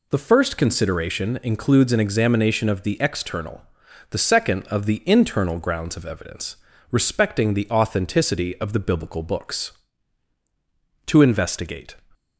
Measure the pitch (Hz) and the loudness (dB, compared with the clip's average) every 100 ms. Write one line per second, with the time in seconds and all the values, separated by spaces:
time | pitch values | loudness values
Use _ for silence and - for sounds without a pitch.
0 | _ 143 - 247 262 - 131 - 98 87 | _ -4 4 4 4 0 0 2 0 0
1 | 82 - 98 127 123 110 - 139 127 117 | -4 -4 -6 -4 -4 -4 4 4 4 2
2 | 104 107 117 117 110 - 110 98 104 - | 0 2 2 4 2 2 -2 -2 -4 -2
3 | 143 - - 87 78 - - _ _ - | -4 -4 -8 -8 -10 -14 -20 _ _ -20
4 | - 107 - 226 220 95 - 104 104 107 | -8 -2 2 2 2 -4 -2 -2 -2 -2
5 | - 226 - - 90 85 90 82 82 85 | 4 4 4 0 -2 -2 -4 -4 -6 -10
6 | 82 82 - - - - _ _ _ 117 | -10 -12 -16 -12 -12 -12 _ _ _ 0
7 | - - 202 - 107 101 - 113 110 98 | 0 0 0 2 0 0 0 0 2 0
8 | 92 165 156 87 90 - 107 107 98 87 | 0 0 0 -2 -4 -4 -4 -2 0 -2
9 | 80 82 82 98 - - - _ _ _ | -4 -10 -6 -8 -6 -8 -8 _ _ _
10 | _ _ _ _ _ _ _ _ _ _ | _ _ _ _ _ _ _ _ _ _
11 | - 156 135 104 90 - 82 73 65 - | 2 6 6 4 -2 -4 -8 -10 -14 -20
12 | _ _ _ | _ _ _